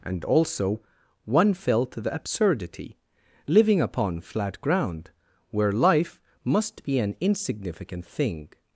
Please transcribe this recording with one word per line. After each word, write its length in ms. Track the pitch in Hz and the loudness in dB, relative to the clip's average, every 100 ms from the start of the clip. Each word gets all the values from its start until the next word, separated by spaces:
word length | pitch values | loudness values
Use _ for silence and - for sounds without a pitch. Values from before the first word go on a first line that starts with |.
And 200 | - 92 | -6 -6
also 560 | 80 143 160 - 98 110 _ _ _ _ | 2 2 2 0 -2 -2 _ _ _ _
one 280 | - 135 208 | 0 2 4
felt 380 | 185 - 113 127 | 0 0 0 0
the 220 | - 110 | -4 -6
absurdity 840 | - - - 208 127 87 - 82 - _ _ _ _ - | -6 -8 0 0 0 -6 -10 -14 -16 _ _ _ _ 2
living 340 | 185 220 196 | 4 4 2
upon 400 | 110 - 101 85 | 0 0 -2 -2
flat 380 | - 110 101 - | -6 -4 -4 -4
ground, 500 | 135 185 120 80 82 _ _ _ _ | -2 0 -2 -6 -12 _ _ _ _
where 220 | 104 104 | 0 0
life 480 | 104 170 160 175 - _ _ | 4 4 4 0 -8 _ _
must 400 | 120 185 214 - | -2 0 -2 -8
be 160 | - 135 | -4 0
an 160 | 104 - | -2 -2
insignificant 880 | 190 202 - 107 95 85 92 90 | -2 -2 -4 -6 -6 -8 -10 -10
thing. 440 | - - 131 80 76 - _ | -8 -2 -2 -2 -10 -20 _